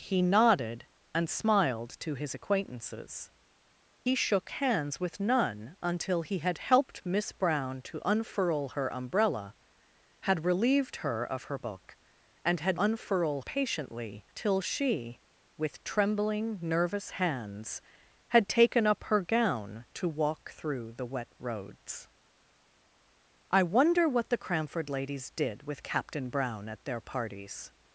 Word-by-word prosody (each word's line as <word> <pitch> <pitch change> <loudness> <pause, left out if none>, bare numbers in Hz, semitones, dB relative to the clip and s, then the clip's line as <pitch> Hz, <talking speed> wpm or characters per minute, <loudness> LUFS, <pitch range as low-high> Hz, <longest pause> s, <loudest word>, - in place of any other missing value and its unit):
He 185 -2 +1
nodded 180 - +5 0.3
and 165 0 +1
smiled 140 - +2
to 155 -3 -4
his 140 0 -4
acquaintances; 195 - -4 0.8
he 260 - +4
shook 200 -7 +2
hands 175 - 0
with 180 +2 -3
none 180 - +1
until 175 0 0
he 190 +3 -3
had 175 +1 -1
helped 260 -3 +3
Miss 195 +4 -1
Brown 135 -7 0
to - - -8
unfurl 185 - +1
her 135 -1 -2
umbrella, 125 - 0 0.7
had 180 -3 +1
relieved 250 +10 +3
her 115 0 -2
of 130 0 -5
her 140 - -4
book, 105 -8 -10 0.5
and 175 -2 +2
had 185 +2 +1
unfurl 185 - +1
patiently 120 - -3
till 195 -2 +1
she, 195 - -1 0.4
with 155 -1 -4
trembling 210 +1 +1
nervous 175 +4 0
hands, 115 - -3 0.5
had 230 -4 +7
taken 235 0 +6
up 210 -1 +3
her 210 -2 +3
gown 125 - 0
to 180 - -1
walk 155 -1 -2
through 130 -7 -5
the 125 +2 -7
wet 120 -1 -6
roads. 105 -5 -8 1.4
I 195 0 +8
wonder 305 - +5
what 245 -4 0
the 240 - +3
Cranford 160 -3 -2
ladies 135 -1 -4
did 135 - -3
with 145 -1 -8
Captain 130 -4 -3
Brown 120 -6 -2
at 110 - -10
their 120 -4 -4
parties. 105 -5 -7
165 Hz, 135 wpm, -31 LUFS, 125-205 Hz, 1.4 s, I